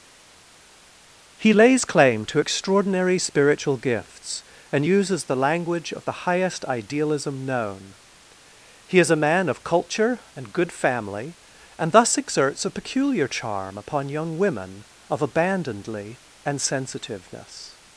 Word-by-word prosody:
He 220 0 +5
lays 240 +4 +7
claim 125 - +4
to 150 - -1
extraordinary 185 +3 +2
spiritual 145 -3 +2
gifts, 115 - -5 0.3
and 145 +1 +1
uses 185 -2 +2
the 135 - -3
language 170 +5 -1
of - - -12
the - - -7
highest 180 0 0
idealism 140 +3 -4
known. 100 -7 -6 0.9
He 185 -1 +5
is 165 -1 +5
a 165 - +6
man 160 +4 +2
of - - -4
culture 220 +8 0 0.2
and 130 -7 -14
good 175 0 -1
family, 120 - -3 0.4
and 160 -1 -2
thus 230 +4 +7
exerts 170 - 0
a - - -2
peculiar 265 +7 -1
charm 100 -3 -6
upon 140 +7 -5
young 155 +3 -6
women 100 - -3 0.3
of 150 0 -3
abandonedly 125 - -3 0.2
and 145 -2 -3
sensitiveness. 130 - -6
150 Hz, 125 wpm, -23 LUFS, 125-185 Hz, 0.9 s, lays